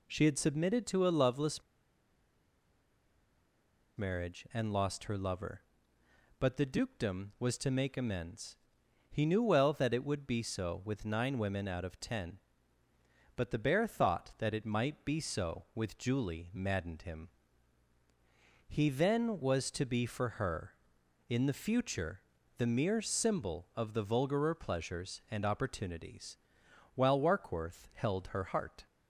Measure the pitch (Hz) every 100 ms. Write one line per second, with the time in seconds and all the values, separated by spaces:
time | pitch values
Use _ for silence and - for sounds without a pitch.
0 | _ - 156 139 160 143 175 240 208 190
1 | 180 160 127 127 151 - _ _ _ _
2 | _ _ _ _ _ _ _ _ _ _
3 | _ _ _ _ _ _ _ _ _ -
4 | 98 90 87 - - 117 110 101 98 -
5 | - 101 95 92 87 87 _ _ _ _
6 | _ _ _ _ 131 - 139 196 262 _
7 | 110 92 98 - 123 - 139 131 135 -
8 | 123 92 85 90 - - _ _ _ _
9 | _ - 151 190 240 151 139 151 127 120
10 | 131 147 139 117 110 - 90 90 101 104
11 | 107 107 127 135 104 98 101 87 90 -
12 | - 113 85 95 _ _ _ _ _ _
13 | _ _ _ - 120 117 120 190 226 -
14 | 113 87 - - 110 107 107 107 135 151
15 | - 156 - - 85 - - - 110 -
16 | 123 135 98 82 87 92 95 95 85 80
17 | 90 80 80 _ _ _ _ _ _ _
18 | _ _ _ _ - _ - - 151 131
19 | 180 233 233 170 131 135 - - 131 123
20 | 120 - 123 - 95 80 - _ _ _
21 | _ _ _ 120 139 135 - 240 - -
22 | 82 95 _ _ _ - 120 117 165 220
23 | - - 226 196 98 80 - - 110 110
24 | 101 117 139 143 151 165 - 87 - 87
25 | 92 - _ 107 101 104 131 - 95 82
26 | - - - - _ _ _ - - -
27 | 131 139 151 196 - 85 82 - - -
28 | 113 95 - 101 92 160 - - - _